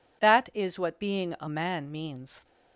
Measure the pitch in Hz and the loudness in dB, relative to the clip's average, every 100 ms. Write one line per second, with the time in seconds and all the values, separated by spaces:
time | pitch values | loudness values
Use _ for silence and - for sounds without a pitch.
0 | _ _ 214 226 - 214 190 175 175 - | _ _ 6 6 4 -4 -4 -2 -4 -2
1 | 202 196 175 - 156 151 175 175 143 151 | -2 -2 -2 -6 -6 -4 -2 -4 -6 -8
2 | 156 131 131 - _ _ _ | -8 -10 -14 -20 _ _ _